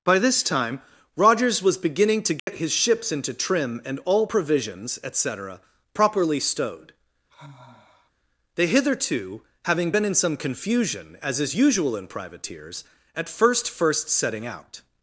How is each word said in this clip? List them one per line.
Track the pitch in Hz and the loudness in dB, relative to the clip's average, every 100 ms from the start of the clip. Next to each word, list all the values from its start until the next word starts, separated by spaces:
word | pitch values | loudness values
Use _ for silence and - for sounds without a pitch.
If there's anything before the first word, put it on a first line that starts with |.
By | - 185 | 4 4
this | 247 254 | 4 2
time | - 147 117 135 - _ _ | 0 0 -2 -6 -14 _ _
Rogers | - 208 226 247 208 | 4 6 6 2 2
was | 185 180 | 0 2
beginning | 170 143 208 220 | -2 2 2 2
to | 220 | 0
get | 151 - | -4 -6
his | - 160 | -6 -2
ships | - 240 226 - | 0 2 0 0
into | 151 131 | -4 -4
trim | 117 - 185 131 117 | -6 -2 0 -2 -6
and | 135 135 | -8 -6
all | - 202 | 2 2
provisions, | 220 214 147 151 107 90 117 - | 2 0 2 0 0 -10 -10 -8
et | 131 - | -6 -4
cetera, | 135 101 98 92 _ _ _ | -4 -4 -10 -12 _ _ _
properly | - 208 208 165 143 | 2 2 4 0 0
stowed, | - - 120 82 - _ _ _ _ _ 147 131 127 120 _ _ _ _ _ _ _ | -2 -2 -4 -6 -18 _ _ _ _ _ -20 -20 -20 -20 _ _ _ _ _ _ _
they | - 170 | -2 4
hitherto | 247 277 233 - 135 92 110 _ _ | 4 2 -2 -2 -4 -4 -12 _ _
"having | - 165 170 | -2 0 2
been | 208 | 0
in | 208 | 0
some | 175 175 143 | 0 0 -2
confusion, | 139 123 190 240 190 104 78 80 | -4 -4 -2 0 0 -4 -12 -8
as | 147 131 | -6 -2
is | 143 | -2
usual | 165 285 196 143 | 4 4 4 0
in | 110 92 | -2 -6
Privateers | 107 90 82 - 82 78 87 - _ _ | -10 -12 -12 -12 -12 -12 -14 -16 _ _
at | 156 165 | -10 -10
first | - 233 240 - | 4 4 4 -4
first | - 160 147 - | 0 2 2 -2
setting | - 131 110 117 | -2 -2 -4 -8
out." | 87 - - _ _ | -12 -16 -20 _ _